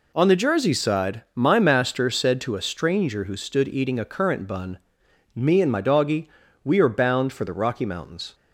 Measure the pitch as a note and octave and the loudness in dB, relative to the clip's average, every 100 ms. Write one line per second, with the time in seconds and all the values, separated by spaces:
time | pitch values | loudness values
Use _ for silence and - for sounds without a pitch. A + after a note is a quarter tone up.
0 | _ D3+ F#3+ F#3 C4 E4+ B3 B2 - G2 | _ 2 4 4 4 2 0 0 0 0
1 | F#2+ A2+ _ - B2+ A3 F3 C3 B2+ - | -2 -6 _ 0 2 4 4 4 0 -2
2 | B2 - C3 B2+ C3 G2 - - D#3+ G3 | -2 0 0 0 -4 -6 -6 -4 -2 0
3 | E3+ G#2+ F#2+ F#2+ - C#3 C#3 C3+ C3 B2 | -2 -4 -6 -8 -4 -2 -2 -2 -2 -4
4 | G#2+ - F#3+ B2+ G2 F#2+ F#2 F#2 _ _ | -6 -4 -2 -2 -6 -8 -8 -12 _ _
5 | _ _ _ A#2 C3+ F3+ E3 G#2 G#2+ D3 | _ _ _ -2 2 4 4 0 2 2
6 | D3 D#3 D#3 _ _ _ C3 F#3+ C#3+ G#2 | 2 -4 -6 _ _ _ 0 4 4 2
7 | B2+ B2+ C3 - F#2 F2+ A2 - A2+ F2 | 0 2 -2 -4 -8 -2 -4 -2 -6 -6
8 | C2 F2 - _ _ | -12 -14 -16 _ _